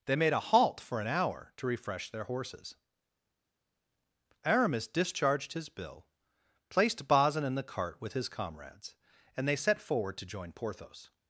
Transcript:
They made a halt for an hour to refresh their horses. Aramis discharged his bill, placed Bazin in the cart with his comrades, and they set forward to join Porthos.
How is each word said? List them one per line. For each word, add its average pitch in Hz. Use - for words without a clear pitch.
They 135
made 156
a 120
halt -
for -
an 104
hour 131
to 131
refresh 110
their 110
horses. -
Aramis 170
discharged 143
his 160
bill, 76
placed 208
Bazin 147
in 131
the 135
cart 87
with 110
his 127
comrades, 78
and 135
they 143
set 202
forward 104
to -
join 90
Porthos. -